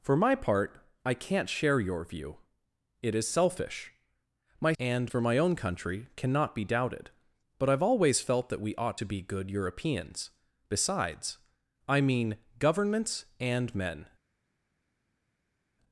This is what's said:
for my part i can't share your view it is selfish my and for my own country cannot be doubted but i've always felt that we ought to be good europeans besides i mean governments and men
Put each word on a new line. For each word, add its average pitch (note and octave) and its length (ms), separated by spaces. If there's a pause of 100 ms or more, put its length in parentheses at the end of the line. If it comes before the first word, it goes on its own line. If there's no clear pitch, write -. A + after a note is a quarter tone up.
for C#3 160
my B3 180
part G#2 480 (220)
i B2+ 80
can't F#3 360
share C#3+ 300
your F2+ 260
view D2+ 320 (640)
it A2 140
is A2 120
selfish - 680 (640)
my D#3+ 200
and B2 340
for A#2+ 140
my A#2 160
own E3+ 180
country F#2 600
cannot C3+ 380
be G#2+ 100
doubted A#2 460 (480)
but C3+ 100
i've C3+ 140
always F#3+ 380
felt B2+ 300
that - 100
we G#2+ 160
ought A#2 240
to G#2+ 80
be G2 160
good F#2+ 280
europeans G2 840 (360)
besides G#2 720 (500)
i C#3 140
mean A#2+ 340 (220)
governments G3+ 680 (120)
and B2 340
men E2+ 360 (1800)